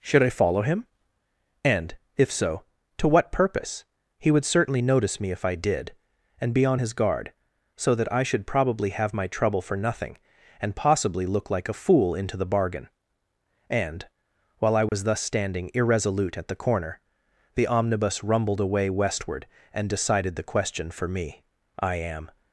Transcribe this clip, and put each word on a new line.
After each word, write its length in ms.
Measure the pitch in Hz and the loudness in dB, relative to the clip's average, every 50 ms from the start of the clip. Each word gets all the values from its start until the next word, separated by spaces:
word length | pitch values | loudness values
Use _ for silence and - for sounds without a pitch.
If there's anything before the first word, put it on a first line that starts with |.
Should 220 | - - - 143 127 | -2 4 4 6 6
I 80 | 127 | 4
follow 320 | - - 101 87 87 101 107 | 2 2 2 2 2 2 0
him? 240 | 120 165 214 247 _ _ _ _ _ _ _ _ _ _ _ _ _ _ _ - | 0 -2 -2 -6 _ _ _ _ _ _ _ _ _ _ _ _ _ _ _ 0
And, 320 | 143 113 87 82 85 - - _ _ _ | 2 2 2 -2 -6 -12 -16 _ _ _
if 140 | - 135 - | 2 2 2
so, 320 | - - 107 85 78 87 _ _ _ _ _ _ _ | 2 -2 -2 -2 -2 -6 _ _ _ _ _ _ _
to 100 | - - | -2 2
what 240 | 151 151 165 - - | 4 4 4 4 2
purpose? 540 | - - 185 190 - - - - - - - _ _ _ _ _ _ | 0 0 0 2 0 -6 -6 -6 -12 -14 -16 _ _ _ _ _ _
He 140 | _ - 156 | _ 0 2
would 140 | 151 151 139 | 2 4 2
certainly 360 | - - 170 165 139 139 123 | 2 2 2 2 2 0 0
notice 380 | 120 131 135 131 113 127 - - | 2 4 4 4 2 0 -2 -4
me 120 | 104 95 | -4 -6
if 140 | 90 - - | -4 -4 -4
I 100 | 92 90 | -4 -4
did 380 | 87 - 104 92 69 76 - - _ _ _ _ _ _ _ _ _ - | -2 0 0 0 0 -4 -10 -16 _ _ _ _ _ _ _ _ _ -4
and 120 | 120 117 | 0 2
be 100 | 131 131 | 2 2
on 140 | 131 131 | 2 2
his 160 | 127 127 110 | 0 -2 -4
guard, 400 | 113 - 113 98 78 58 - - _ _ _ _ _ _ _ _ _ | -2 0 0 0 0 -2 -6 -12 _ _ _ _ _ _ _ _ _
so 220 | - - 139 123 | -4 0 0 2
that 140 | 113 110 - | 2 0 0
I 100 | - 123 | 0 -2
should 240 | 131 - - 110 101 | 0 0 -2 -2 -2
probably 440 | - - 139 135 127 117 110 107 98 | 0 0 2 2 2 0 0 -2 -4
have 220 | 92 - 110 104 | -2 -2 -4 -2
my 140 | - 104 95 | -2 -4 -4
trouble 340 | 92 - - 120 107 104 92 | -6 -2 0 0 2 2 0
for 160 | - - 101 | -2 -2 -4
nothing 400 | 98 101 117 113 - - 62 - _ _ _ _ _ _ _ _ _ | -2 -2 -4 -4 -4 -10 -10 -10 _ _ _ _ _ _ _ _ _
and 160 | - 104 101 | -6 -6 -6
possibly 500 | - - 147 156 - - 101 85 92 92 | 0 2 2 4 4 2 -2 -2 -2 -2
look 240 | 90 98 101 - - | 0 -2 -2 -2 -2
like 180 | 104 90 - - | -4 -4 -4 -6
a 40 | |
fool 420 | 104 - - - 190 143 101 87 80 | -10 -4 4 4 6 6 6 2 0
into 220 | 90 98 92 - | -2 -4 -6 -4
the 100 | 92 92 | -6 -2
bargain. 420 | 90 101 101 95 90 - 71 62 - _ _ _ _ _ _ _ _ _ _ _ _ _ _ _ _ | 0 0 0 0 0 -4 -8 -12 -14 _ _ _ _ _ _ _ _ _ _ _ _ _ _ _ _
And 380 | 131 117 92 78 78 95 - - _ _ _ _ _ _ _ _ _ _ | -2 -2 -2 -2 -6 -12 -14 -16 _ _ _ _ _ _ _ _ _ _
while 180 | 110 110 113 | 0 2 4
I 80 | 110 110 | 2 2
was 180 | 107 110 98 | 2 0 -2
thus 180 | 98 110 107 - | 0 -2 -2 -2
standing 500 | - - - 110 101 98 90 90 90 - - | -4 -4 -2 -2 -2 -2 -4 -4 -6 -4 -2
irresolute 600 | 123 120 117 117 110 - 104 95 98 98 87 - | 0 2 4 2 2 2 0 0 0 -2 -2 -4
at 100 | - 85 | -8 -8
the 100 | - - | -8 -10
corner, 440 | _ - 127 117 95 82 80 - _ _ _ _ _ _ _ _ _ _ _ _ | _ -2 0 0 0 -2 -6 -12 _ _ _ _ _ _ _ _ _ _ _ _
the 100 | 127 120 | 0 0
omnibus 560 | - 120 117 113 117 113 104 107 101 - - | 2 2 2 2 2 2 2 2 0 0 -2
rumbled 380 | - 104 110 113 110 104 101 95 | 0 0 2 2 2 0 0 0
away 280 | 101 95 101 101 98 98 | 0 2 2 2 0 0
westward 580 | 95 101 101 98 - - - - 73 65 - _ _ - - _ | 2 0 0 0 0 -4 -6 -6 -8 -8 -10 _ _ -20 -20 _
and 160 | - 104 104 101 | -6 -4 -2 -2
decided 480 | 101 95 - - 110 101 92 92 85 | -2 -2 0 2 2 2 2 -2 -4
the 120 | 90 85 - | -6 -10 0
question 440 | - 110 95 - - - 80 82 | 0 0 0 0 -4 -8 -8 -8
for 160 | - - 90 85 | -6 -6 -6 -4
me. 340 | 92 92 85 73 - _ _ _ _ _ _ _ _ - | -4 -4 -6 -6 -10 _ _ _ _ _ _ _ _ -4
I 160 | 98 92 90 | -4 -2 -2
am 340 | 85 82 85 80 78 78 - _ _ _ _ | -4 -6 -6 -8 -10 -12 -14 _ _ _ _